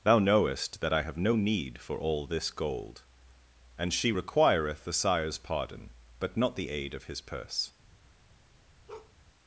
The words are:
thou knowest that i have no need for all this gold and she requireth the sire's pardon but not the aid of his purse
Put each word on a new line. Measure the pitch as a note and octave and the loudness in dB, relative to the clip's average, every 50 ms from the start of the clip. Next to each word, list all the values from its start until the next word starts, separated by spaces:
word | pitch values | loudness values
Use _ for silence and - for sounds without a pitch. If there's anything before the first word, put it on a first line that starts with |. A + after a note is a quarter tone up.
| _ | _
thou | G#2 A#2 A2 | 8 6 8
knowest | G2 G2 G#2 G#2+ F2 C#2 C2+ C2+ - - - - | 8 6 6 6 6 4 0 -4 -6 -10 -6 -4
that | D#2+ D#2 D#2 | 0 2 2
i | D#2 | 2
have | D2 D#2+ C#2+ | 0 -2 -4
no | D#2+ F2+ A2 A#2+ | 0 0 2 2
need | A2+ G2+ G#2 A2 F#2 C#2 B1+ A#1 - | 2 2 2 0 0 -2 -6 -10 -14
for | - - D#2+ - | -8 -8 -6 -2
all | D2+ D#2+ D#2 D2 C#2+ | 0 0 0 0 -2
this | C2+ E2 D#2 - - | -2 -4 -4 -4 -6
gold | - - D#2+ D2+ C2 A#1 G#1 A1 A1 - - - - - - - - - - - _ - - - - | -6 -4 -4 -2 -2 -4 -6 -10 -14 -18 -20 -20 -20 -20 -20 -20 -20 -20 -20 -20 _ -20 -20 -20 -6
and | - F2 F2+ | -4 -2 -2
she | - - - A#2+ | -2 0 0 0
requireth | G#2+ F#2 E2+ - - D3 D#3 C#3 G2+ E2 D#2 D2+ D2+ - - | 0 0 -4 0 2 4 6 6 4 4 2 -2 -4 -6 -6
the | F2 | -6
sire's | E2 - - G2 F2+ E2 D#2+ D#2 D2+ - | -4 0 2 2 2 2 0 -2 -6 -8
pardon | - - E2 D2 C2 - - - G1+ - - - - - - - | -6 -4 -4 -4 -4 -6 -10 -16 -16 -18 -20 -20 -20 -20 -8 -6
but | F#2+ F#2 - | -6 -4 0
not | A2 B2 B2 - | 0 0 0 -2
the | G2 F2 C2 | -4 -6 -4
aid | D2 D2 C#2 C#2 C#2 | -4 -6 -6 -6 -8
of | C2+ - | -10 -10
his | - D2 - | -10 -12 -12
purse | - - - C2 - - - - - - _ _ - - - - - - - _ - - - - - _ - - _ - - - - - G#4+ A4 - - - - - - _ _ _ | -10 -10 -10 -10 -10 -8 -6 -8 -8 -8 _ _ -20 -20 -20 -20 -20 -20 -20 _ -20 -20 -20 -20 -20 _ -20 -20 _ -20 -20 -20 -20 -18 -18 -18 -18 -20 -20 -20 -20 -20 _ _ _